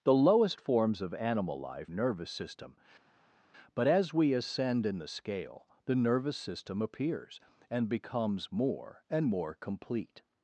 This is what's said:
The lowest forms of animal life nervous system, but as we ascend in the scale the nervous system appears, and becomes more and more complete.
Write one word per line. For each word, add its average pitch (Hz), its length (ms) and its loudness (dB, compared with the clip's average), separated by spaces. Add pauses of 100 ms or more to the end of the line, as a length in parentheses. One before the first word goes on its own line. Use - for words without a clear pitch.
The 135 120 8
lowest 185 440 6
forms 110 440 2
of 87 100 -4
animal 101 460 -2
life 69 320 -10
nervous 87 460 -4
system, - 460 -12 (1000)
but 120 120 2
as 170 280 4
we 156 180 4
ascend 123 540 0
in 98 100 0
the 78 100 -6
scale 82 600 -8 (180)
the 131 100 0
nervous 127 420 2
system 98 440 -6
appears, 131 580 -6 (300)
and 120 180 -2
becomes 107 640 -4
more 95 600 -4
and 156 160 0
more 87 260 -2
complete. - 680 -8 (200)